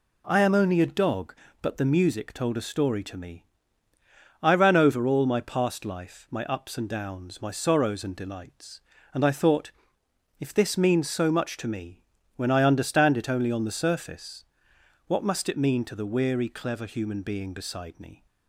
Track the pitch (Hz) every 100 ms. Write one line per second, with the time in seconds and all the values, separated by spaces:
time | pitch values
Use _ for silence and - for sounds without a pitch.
0 | _ _ - 190 196 196 190 175 156 165
1 | 190 98 87 - - _ - - 135 156
2 | 180 107 - - 120 117 - - 143 107
3 | 98 95 87 87 _ _ _ _ _ _
4 | _ _ _ _ 165 180 196 175 151 123
5 | 123 135 131 120 - 127 123 - 107 90
6 | 90 - - 113 - 131 - - 107 110
7 | 101 92 90 - 104 - 170 160 117 104
8 | 98 92 95 95 - _ - - _ _
9 | _ 131 139 139 170 147 - _ _ _
10 | _ _ _ _ 143 - 196 - 185 170
11 | 147 - 160 165 - - 117 101 85 87
12 | _ _ _ - 123 131 135 135 120 156
13 | 151 123 123 127 120 117 110 - 165 170
14 | - - - - _ _ _ _ _ _
15 | _ 175 208 180 - 156 139 127 110 107
16 | 104 120 131 127 117 - 127 117 110 117
17 | 107 101 95 101 95 90 - 95 87 -
18 | 85 - _ _